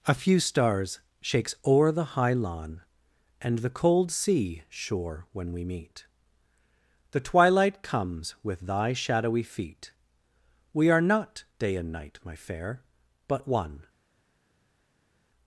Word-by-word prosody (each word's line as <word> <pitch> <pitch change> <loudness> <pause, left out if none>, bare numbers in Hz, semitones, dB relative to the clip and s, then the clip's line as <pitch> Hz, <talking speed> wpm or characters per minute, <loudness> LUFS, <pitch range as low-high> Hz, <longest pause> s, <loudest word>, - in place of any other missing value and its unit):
A 145 - +5
few 185 +8 +4
stars 100 - +1 0.2
shakes - - 0
o'er 145 +4 +6
the 160 -3 -4
high 125 -2 +3
lawn 85 -8 -5 0.6
And 120 -1 -2
the 125 +2 -2
cold 170 +5 +3
sea 100 - 0
shore 85 0 -7
when 90 -3 -8
we 85 0 -7
meet. 90 -1 -11 1.1
The - - 0
twilight 185 +7 +5
comes 85 -3 -4
with 95 -4 -6
thy 100 +6 -1
shadowy 115 -1 0
feet. 110 -7 -11 0.8
We 155 +2 +4
are 165 0 +6
not 215 +4 +1 0.2
day 100 -5 -1
and 85 -3 -6
night, 75 -3 -13
my 85 -3 -13
Fair, 100 +9 -10 0.5
But 135 0 -3
one. 80 - -3
115 Hz, 130 wpm, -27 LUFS, -, 1.1 s, o'er